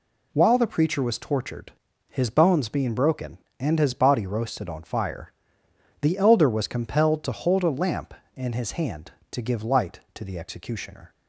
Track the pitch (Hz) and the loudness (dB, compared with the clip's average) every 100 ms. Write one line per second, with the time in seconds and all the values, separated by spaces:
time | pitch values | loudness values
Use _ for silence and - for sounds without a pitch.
0 | _ _ _ 143 190 247 233 - 160 - | _ _ _ 2 4 4 2 0 0 0
1 | 123 117 - 139 - - - _ _ _ | -2 -4 -4 -4 -4 -12 -16 _ _ _
2 | _ - 120 - 175 170 120 143 131 110 | _ -2 0 4 4 4 0 -2 -2 2
3 | 147 160 73 92 _ _ 139 160 147 - | 0 0 -8 -14 _ _ -2 2 0 4
4 | 135 131 98 107 117 - 90 78 - 120 | 4 4 0 -4 -4 -6 -8 -8 -4 -4
5 | 95 - - _ _ _ _ _ _ _ | -2 -6 -14 _ _ _ _ _ _ _
6 | 147 185 202 226 139 107 - 123 117 151 | -2 4 6 6 6 2 -2 -4 -2 0
7 | 156 156 - 127 175 190 180 135 185 95 | 2 0 -4 -2 0 2 0 0 -2 -4
8 | - - _ - 127 117 117 - 147 78 | -8 -18 _ -8 -4 -4 -4 -4 -4 -6
9 | 80 _ _ - 113 113 110 131 92 - | -12 _ _ -8 -2 -2 2 0 0 -10
10 | _ - 98 90 80 90 - 110 - 78 | _ -12 -8 -8 -8 -12 -8 -8 -8 -16
11 | 82 _ | -20 _